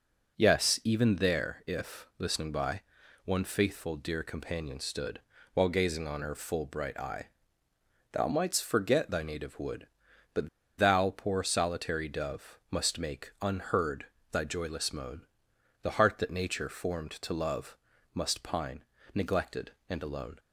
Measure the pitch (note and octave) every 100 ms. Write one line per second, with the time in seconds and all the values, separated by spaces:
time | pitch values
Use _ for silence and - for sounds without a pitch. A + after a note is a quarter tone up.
0 | _ _ _ - G#2+ D#2+ - - A2+ A2
1 | A#2+ G2 F#2 D#2+ - - - F2 - -
2 | - _ F2+ - D#2 C#2+ C2+ F#2+ _ _
3 | - - - F#2 F#2 - G2+ - E2 D2+
4 | D#2 D#2+ - E2 - E2+ D2+ - - -
5 | C#2+ - _ - - - F#2 F2+ F2+ D#2+
6 | D#2 D2 D2 C#2+ - E2+ D2 - C#2+ -
7 | C2+ G1+ - _ _ _ _ _ _ _
8 | _ - - D3 F3+ - - A2 F#2+ C#3+
9 | - F2 D#2 D2+ C#2+ - C#2 A#1+ - _
10 | _ - _ - D2 _ _ - G2+ F#2+
11 | F#2+ - G#2 F#2+ F2+ - F2 E2+ - D#2+
12 | D#2+ D2+ D2 D2 - - _ F2 - -
13 | D#2+ C#2+ - _ G2+ F#2+ - G2 D#2+ C#2
14 | - _ _ E2+ D#2 F2 E2 D#2 - D#2
15 | C2 F2 - _ _ _ _ _ - -
16 | G#2+ - - F2+ F#2 - D2 - F2+ E2+
17 | E2 - - E2+ D#2+ D2 - - _ _
18 | _ F2+ D#2+ - - F2 C#2+ C2 _ _
19 | - G2 F#2 F#2 - - - _ _ F2
20 | D#2 C#2+ A#1+ - _